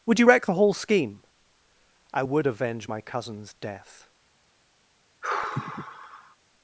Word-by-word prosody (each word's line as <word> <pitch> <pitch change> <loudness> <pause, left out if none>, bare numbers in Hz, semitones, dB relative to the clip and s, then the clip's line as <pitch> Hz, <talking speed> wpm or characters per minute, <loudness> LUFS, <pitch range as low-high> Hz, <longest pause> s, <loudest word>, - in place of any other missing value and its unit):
Would 230 0 +3
you 235 - +8
wreck 245 0 +8
the 195 - +1
whole 205 +2 +4
scheme?" 135 - -1 0.9
"I - - -1
would 140 +4 -1
avenge 115 -4 -4
my 110 0 -7
cousin's 110 -3 -10
death!" - - -15
130 Hz, 110 wpm, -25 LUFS, -, 0.9 s, you